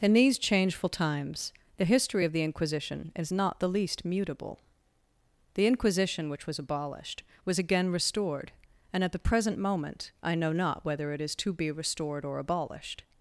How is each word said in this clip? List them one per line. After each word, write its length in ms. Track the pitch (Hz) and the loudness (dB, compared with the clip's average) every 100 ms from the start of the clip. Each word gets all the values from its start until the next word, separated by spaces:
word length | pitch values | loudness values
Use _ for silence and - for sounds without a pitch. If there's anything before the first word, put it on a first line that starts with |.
In 120 | 208 | 8
these 260 | 226 262 254 | 8 8 4
changeful 500 | - 196 190 - 180 | 2 4 4 2 -4
times, 640 | - 160 147 143 156 - _ _ - | 0 0 0 -4 -6 -10 _ _ -2
the 80 | |
history 400 | 180 254 - 208 | 4 4 4 0
of 80 | 170 | 2
the 120 | 160 | 2
Inquisition 680 | 156 - 156 151 - 143 160 - | -2 0 -2 -2 -4 -10 -8 -8
is 160 | 160 | -4
not 300 | 185 196 - | 0 0 0
the 80 | 185 | -2
least 360 | 196 190 - | 0 -2 -4
mutable. 540 | 170 185 190 135 101 - _ _ _ _ _ _ _ _ _ | -2 -2 -2 -6 -10 -12 _ _ _ _ _ _ _ _ _
The 100 | - | 2
Inquisition, 640 | 208 254 220 180 190 - 156 | 2 4 4 4 0 -2 -6
which 160 | 143 | -6
was 140 | - 151 | -6 -8
abolished, 640 | 135 147 143 - - - - - | -4 -4 -4 -8 -12 -14 -16 -8
was 120 | - 180 | -2 0
again 320 | 175 190 185 | 2 2 2
restored 600 | 175 - 220 196 139 - - _ _ _ | 0 0 0 -2 -4 -8 -18 _ _ _
and 100 | 185 | -2
at 80 | 180 | 0
the 80 | 175 | 0
present 380 | - 233 220 196 | 2 2 2 -2
moment, 540 | 196 190 147 - - _ | -2 -2 -4 -8 -14 _
I 120 | 165 | -2
know 180 | 170 160 | 0 2
not 320 | 165 180 - | 2 0 -2
whether 260 | 160 147 147 | -4 -2 -4
it 100 | 147 | -4
is 140 | 151 - | -4 -2
to 160 | 202 | -4
be 180 | 165 156 | -2 -4
restored 520 | 151 156 - 151 147 | -2 -6 -4 -4 -4
or 160 | 143 139 | -4 -6
abolished. 640 | 139 175 147 - - - _ _ | -2 -2 -2 -8 -12 -14 _ _